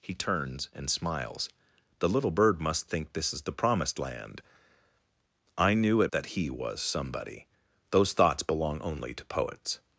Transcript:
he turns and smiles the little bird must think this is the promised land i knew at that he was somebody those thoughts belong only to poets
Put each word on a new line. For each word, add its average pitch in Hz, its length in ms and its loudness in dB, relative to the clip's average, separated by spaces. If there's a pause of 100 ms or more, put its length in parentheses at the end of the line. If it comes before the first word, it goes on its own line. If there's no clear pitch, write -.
he 90 140 -8
turns 69 580 -4
and 69 160 -8
smiles 76 580 -4 (520)
the 85 100 4
little 117 220 2
bird 101 280 6
must 80 300 -2
think 80 240 -4
this - 200 -4
is 73 100 -10
the - 80 -4
promised 113 480 0
land 58 420 -8 (1160)
i 98 160 6
knew 110 260 4
at 90 100 4
that - 240 -4
he 82 160 0
was 62 320 -6
somebody - 640 -6 (460)
those 95 200 6
thoughts 78 300 4
belong 78 400 -2
only 64 320 -6
to - 140 -14
poets - 540 -4 (180)